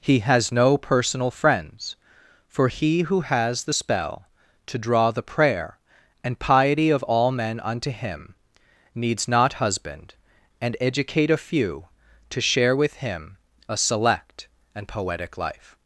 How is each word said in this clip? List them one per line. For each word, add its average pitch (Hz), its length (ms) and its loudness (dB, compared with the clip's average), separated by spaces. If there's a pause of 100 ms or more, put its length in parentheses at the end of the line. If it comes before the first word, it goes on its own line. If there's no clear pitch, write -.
He 135 180 4
has 120 320 2
no 123 260 4
personal 127 520 -2
friends, - 640 -2 (540)
for 131 180 2
he 156 360 0
who 180 200 0
has 123 440 -2
the 151 80 -4
spell - 580 -4 (380)
to - 100 -8
draw 113 340 2
the 113 120 -6
prayer 113 560 -2 (440)
and 123 160 -4
piety 143 520 4
of 139 140 2
all 117 260 2
men 113 300 -4
unto 117 300 -4
him 90 440 -10 (600)
needs 117 320 -2
not 120 280 4
husband 82 580 -4 (480)
and 120 180 -2
educate 139 520 0
a 156 60 4
few 90 500 -2 (420)
to - 120 -6
share 123 340 2
with 147 220 0
him 92 400 -8 (320)
a 110 80 -4
select - 720 0 (260)
and 101 120 -12
poetic 87 500 -6
life. - 380 -8 (120)